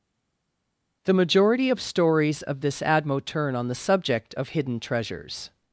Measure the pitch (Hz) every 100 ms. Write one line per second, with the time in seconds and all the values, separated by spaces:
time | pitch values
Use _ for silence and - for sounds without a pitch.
0 | _ _ _ _ _ _ _ _ _ _
1 | - 185 175 190 202 247 262 233 - -
2 | 165 156 151 151 - 139 143 - - 156
3 | 147 139 - 156 147 127 123 123 - 196
4 | 170 117 _ - 135 160 135 117 - 120
5 | 113 87 - - - _ _